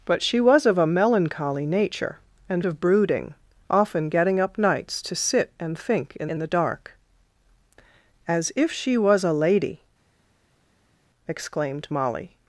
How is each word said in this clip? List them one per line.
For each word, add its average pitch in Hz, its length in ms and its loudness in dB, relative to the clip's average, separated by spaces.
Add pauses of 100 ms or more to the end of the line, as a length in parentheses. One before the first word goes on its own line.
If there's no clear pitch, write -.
But 170 160 0
she 240 200 0
was 254 240 6
of 208 120 4
a 165 100 4
melancholy 160 760 0
nature - 540 -2 (300)
and 175 160 -2
of 165 140 -4
brooding, 175 540 2 (360)
often 180 380 0
getting 175 320 2
up 190 180 -2
nights 185 440 -2
to - 140 -8
sit - 420 -2
and 165 200 -6
think 170 420 -4
in 160 120 -6
in 160 120 -6
the 160 80 -6
dark: 160 500 -2 (1300)
"as 170 280 -2
if 320 160 0
she - 240 -2
was 202 280 4
a 170 100 0
lady!" 160 480 0 (1500)
exclaimed 147 640 -6
Molly. 139 420 -4 (160)